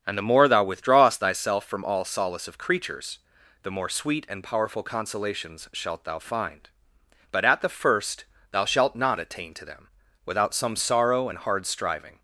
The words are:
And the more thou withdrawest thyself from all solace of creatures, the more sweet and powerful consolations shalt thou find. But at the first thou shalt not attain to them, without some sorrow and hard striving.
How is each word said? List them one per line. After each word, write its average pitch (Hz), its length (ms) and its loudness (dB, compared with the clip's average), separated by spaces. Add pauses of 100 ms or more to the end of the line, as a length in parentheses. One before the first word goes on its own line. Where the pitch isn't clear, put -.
And 101 120 -4
the 98 40 -2
more 123 260 6
thou 110 160 6
withdrawest 123 560 4
thyself 104 460 -2
from 98 200 -6
all 92 200 -2
solace 92 420 -4
of 87 100 -16
creatures, - 640 -6 (440)
the 98 80 -6
more 95 180 -4
sweet 151 380 -4
and 95 160 -10
powerful 110 400 -2
consolations 104 880 -6
shalt - 320 -6
thou 80 160 -6
find. 90 500 -6 (600)
But 95 140 0
at - 160 6
the 180 80 -2
first - 560 0 (260)
thou 98 140 0
shalt 131 300 2
not 120 240 0
attain 82 360 -10
to - 100 -14
them, 76 220 -18 (380)
without 101 280 0
some 117 220 -2
sorrow 123 540 2
and 85 100 -8
hard 98 280 -2
striving. 80 580 -4